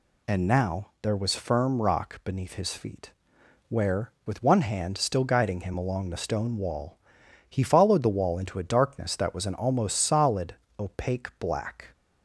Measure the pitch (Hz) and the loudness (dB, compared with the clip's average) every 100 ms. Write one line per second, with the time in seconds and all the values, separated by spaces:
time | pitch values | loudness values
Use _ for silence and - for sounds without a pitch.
0 | _ _ - 98 90 131 107 87 101 _ | _ _ -2 0 4 2 2 -4 -8 _
1 | 107 104 98 - - 120 131 127 107 82 | -4 -2 -2 -6 0 0 2 2 2 0
2 | - - - 95 90 - 92 - 104 - | -2 -10 -8 -8 -8 -8 -8 -8 -12 -12
3 | - _ _ _ _ _ _ 113 101 92 | -20 _ _ _ _ _ _ 0 0 0
4 | 120 _ - - 123 190 110 101 87 95 | -4 _ -10 0 4 4 2 -4 -4 -4
5 | - 135 131 123 107 90 90 90 92 95 | -2 0 2 2 2 -2 -6 -4 -4 -4
6 | 95 85 - 110 117 113 92 76 73 _ | -4 -8 -4 -2 -2 -2 -4 -6 -10 _
7 | _ _ - - _ - 127 160 208 196 | _ _ -20 -20 _ -2 4 6 8 6
8 | 117 98 92 85 95 98 90 120 135 - | 4 2 0 -2 -4 -6 2 4 4 0
9 | 95 - 92 92 98 - 123 131 101 - | -10 -2 -2 -2 -6 -2 -2 0 -2 -2
10 | - 151 147 98 85 - _ - 101 - | 2 4 4 2 -6 -12 _ -8 -8 -6
11 | - 127 - _ 90 69 - - - _ | -4 -4 -6 _ -4 -4 -6 -14 -20 _
12 | _ _ | _ _